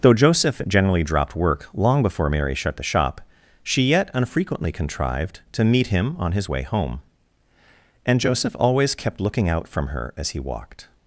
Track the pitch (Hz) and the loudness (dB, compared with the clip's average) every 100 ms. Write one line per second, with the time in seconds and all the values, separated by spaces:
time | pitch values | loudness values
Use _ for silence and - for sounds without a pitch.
0 | 131 113 143 170 156 - - 101 95 90 | 6 6 6 4 -2 -2 0 2 4 2
1 | 78 78 69 80 85 73 - - 107 143 | 2 0 -2 0 0 0 -6 0 2 2
2 | 107 - 76 76 69 65 78 - - 87 | 0 0 0 0 -2 -2 -4 -6 -2 0
3 | 67 - - _ _ _ - - 131 165 | 0 -4 -20 _ _ _ -4 0 2 2
4 | 196 127 123 165 190 - 82 - 76 - | 0 -2 -2 -2 -4 -4 -4 -2 -6 -2
5 | 65 64 85 - _ - 113 123 123 92 | -4 -2 -4 -8 _ 0 2 2 2 0
6 | 117 175 85 98 92 67 67 107 73 60 | 0 -2 -2 -2 -2 -6 -2 -2 -2 -6
7 | _ _ _ _ _ _ _ _ _ _ | _ _ _ _ _ _ _ _ _ _
8 | - 123 - 127 247 - 123 131 139 - | 0 2 2 0 -2 0 2 2 0 -2
9 | - - 98 - 90 82 - - 67 67 | -6 -2 -2 0 0 0 -2 -4 -4 -4
10 | 58 - 73 78 65 57 - - - _ | -8 -8 -8 -6 -6 -8 -10 -20 -20 _